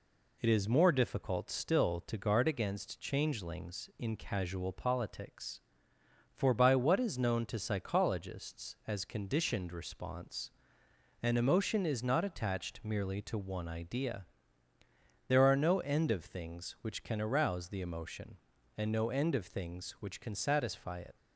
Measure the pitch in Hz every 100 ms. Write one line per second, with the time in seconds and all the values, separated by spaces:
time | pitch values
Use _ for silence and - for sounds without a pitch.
0 | _ _ _ _ 113 110 98 127 180 131
1 | 120 - - 92 - - - 160 98 87
2 | - 104 107 107 139 131 104 98 - -
3 | - 139 156 117 85 82 87 - - -
4 | 113 107 - 101 90 92 92 - 123 127
5 | 107 - 98 - - - _ _ _ _
6 | _ _ _ - 135 113 127 131 127 202
7 | 247 127 123 117 117 110 - 98 - 180
8 | 170 90 95 101 - - - - - 104
9 | - 107 98 151 - 104 90 87 - -
10 | 87 82 - - - _ _ _ _ _
11 | _ _ 120 120 123 180 - 214 175 123
12 | 123 139 196 - 107 95 - - 107 107
13 | 95 98 - 107 95 92 85 82 85 123
14 | 131 98 92 _ _ _ _ _ _ _
15 | _ _ - 131 135 135 156 190 143 147
16 | 160 95 - 90 82 85 - - 110 -
17 | - 107 110 139 135 90 87 98 90 82
18 | 80 - - - _ _ _ - 107 110
19 | 113 131 160 135 92 104 85 87 - -
20 | 101 - - 101 - 147 123 - - 87
21 | - - _